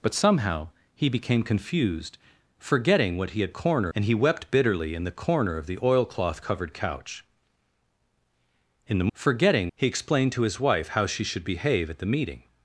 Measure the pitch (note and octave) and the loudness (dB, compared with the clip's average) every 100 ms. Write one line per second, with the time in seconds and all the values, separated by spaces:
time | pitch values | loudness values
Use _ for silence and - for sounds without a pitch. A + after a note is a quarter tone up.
0 | A2 - G3+ F#3 G2+ D#2+ D#2 _ _ _ | -2 2 4 4 2 -2 -6 _ _ _
1 | C#3+ A#2+ - A#2+ A2 G#2 - F3 A2+ D#2+ | -2 -2 0 0 2 -2 0 0 0 -2
2 | - - _ _ _ _ - C#3 A#2 G3 | -10 -18 _ _ _ _ -2 0 2 2
3 | G2+ F2 F#2 G#2 F#2+ - E3+ D3+ F2+ A2 | 2 -2 -4 -2 -4 -2 0 0 0 0
4 | G#2 A2 C#3 D#3+ - C3 A#2+ F2+ D#2+ E2 | 2 2 2 0 0 2 2 0 -2 -4
5 | F2 - - E3 G2+ D#2+ D#2 F#2 B2+ B2+ | -6 -4 -2 0 0 -2 -6 -2 2 4
6 | A#2 - F2 D#2+ - F#2+ F2 - F#2 C2+ | 2 -2 -2 -2 -4 -4 -4 -4 -6 -6
7 | - - _ _ _ _ _ _ _ _ | -12 -16 _ _ _ _ _ _ _ _
8 | _ _ _ _ _ _ _ _ - G2 | _ _ _ _ _ _ _ _ -2 0
9 | F2+ - C#3+ A#2 F#3 C#3 F2 - C3 - | 0 2 0 4 4 4 -2 -2 -2 -2
10 | - C#3+ C3 B2 A2+ G#2+ C3+ F#2 D#2 A2 | 0 2 2 2 0 0 0 0 0 0
11 | G2 - G#2+ - E2+ E2+ D3 G#2+ D#2+ D#2+ | 0 -2 -4 -4 -6 -2 0 0 -2 -4
12 | F#2 C#3 B2 B1+ _ _ | -2 -2 -4 -10 _ _